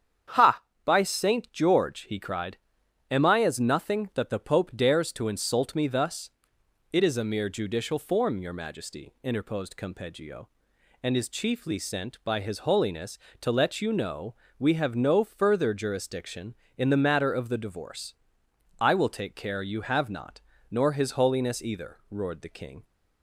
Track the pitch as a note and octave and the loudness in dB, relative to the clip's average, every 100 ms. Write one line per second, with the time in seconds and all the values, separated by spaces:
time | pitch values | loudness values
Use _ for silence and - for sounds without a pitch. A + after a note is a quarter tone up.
0 | _ _ - - G#3 - _ _ - F#3 | _ _ -2 6 6 6 _ _ 2 2
1 | F#3+ - F#3 A#3+ - - D#3+ E3 D#2 - | 2 0 2 0 -2 0 4 6 4 -6
2 | - G2+ - F#2 F2 - _ _ _ _ | -10 -8 -6 -6 -6 -10 _ _ _ _
3 | _ C3 D#3+ A3 G#3 B2 A#2+ C#3+ - G#3 | _ 2 4 4 2 2 2 2 0 -4
4 | G3+ - A#2+ A2 - D3+ F3+ A#2 B2+ D#3 | -2 -4 -4 -4 2 2 2 2 4 4
5 | D#3 - A2 G2+ - A#2+ C3+ D#3 D3 B2+ | 0 -4 -4 -2 0 0 0 -2 0 0
6 | D#3+ - - _ _ _ _ _ _ F3 | -2 -6 -14 _ _ _ _ _ _ 2
7 | F#3 A#2+ A2 G#2+ G#2 G2 G#2 A#2 - D3+ | 2 0 -2 -2 -2 -4 -2 -2 -2 -6
8 | - G3 A#3+ G#2 F2 F2 D#2+ D2+ - D#2 | -2 0 0 -2 -6 -8 -10 -10 -14 -14
9 | C#2 _ B2+ A2+ - G#2 F#2 - G2 F#2 | -16 _ -6 -6 -4 -8 -8 -10 -10 -10
10 | F2 E2+ D2+ C#2 - _ _ _ _ _ | -12 -12 -14 -14 -18 _ _ _ _ _
11 | B2+ B2+ A2+ - A3+ A#3+ - G2 - F#2+ | 0 0 -2 -4 -2 -4 -4 -6 -4 -6
12 | G#2 - - G#2+ G2+ G#2 - G3+ A#2+ E2 | -8 -8 -4 -2 -2 -4 2 2 2 -2
13 | F#2 - - _ - A#2+ D3 - G#3+ G#3 | -10 -14 -20 _ 0 2 2 0 -2 0
14 | G2 D2 G2+ - _ _ C#3 D#3+ D3 A#2+ | -2 -6 -10 -14 _ _ 2 2 0 2
15 | C3+ F#3 A3+ - G3+ G3+ B2+ G2+ G#2+ F#2+ | 4 4 2 0 2 4 2 0 -4 -4
16 | - F#2 - - G2 - _ - C3 C#3 | -6 -10 -10 -12 -12 -16 _ -2 2 4
17 | C#3+ D3 C#3 A2+ A#2 A#2+ G#2+ F2 C#2 - | 4 2 2 -2 -2 -4 -4 -10 -12 -12
18 | - _ _ _ _ _ _ - A#2 F#3 | -14 _ _ _ _ _ _ 0 2 4
19 | C3 - G2+ - G#2+ G2 G2 G#2+ - C3 | 2 0 -10 -8 -6 -6 -4 -6 0 -2
20 | B2+ G2 - - _ _ _ A#2 C#3+ C#3+ | 0 -8 -10 -20 _ _ _ 0 2 2
21 | C3 - C3 C3 B2 A#2+ A2+ G2 E2 - | -2 4 2 4 -2 -4 -6 -6 -8 -16
22 | _ G2+ F#2+ E2 E2+ - C#2+ C2+ - _ | _ -6 -6 -6 -12 -12 -14 -14 -20 _
23 | _ _ | _ _